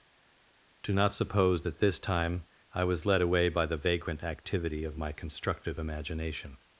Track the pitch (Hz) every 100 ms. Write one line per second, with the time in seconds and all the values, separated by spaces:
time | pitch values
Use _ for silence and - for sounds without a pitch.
0 | _ _ _ _ _ _ _ _ - 98
1 | 101 - 98 101 92 87 82 - 101 90
2 | - 87 85 87 - _ _ 92 90 87
3 | 95 95 87 87 87 80 80 80 90 87
4 | 85 78 85 78 - 95 82 78 78 73
5 | 78 76 82 - - 80 - 80 80 76
6 | 73 80 80 76 73 67 _